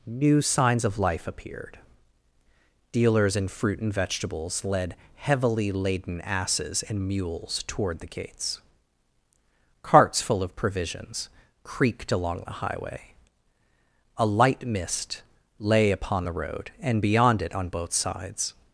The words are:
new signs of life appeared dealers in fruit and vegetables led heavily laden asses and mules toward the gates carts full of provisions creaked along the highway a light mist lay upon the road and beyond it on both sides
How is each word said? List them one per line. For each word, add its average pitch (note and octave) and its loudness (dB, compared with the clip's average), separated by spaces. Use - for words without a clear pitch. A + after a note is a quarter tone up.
new C#3+ 4
signs A#2+ 4
of G#2+ 0
life F2+ 0
appeared - -12
dealers A2 4
in G2 0
fruit G2+ -2
and G#2+ -2
vegetables F2 -4
led F#2 -2
heavily A#2 0
laden F#2+ -2
asses - -2
and G2 -4
mules F#2 -4
toward F2 -4
the E2+ -14
gates - -8
carts - 8
full G2+ 0
of F#2 -4
provisions F#2 -4
creaked - 0
along F2+ -2
the - -10
highway - -8
a A#2+ 4
light A#2 4
mist - -6
lay G#2+ 4
upon F#2 -2
the F2 -4
road - -6
and A#2 0
beyond A2 4
it E2 -6
on F#2 -4
both E2+ -6
sides F#2 -4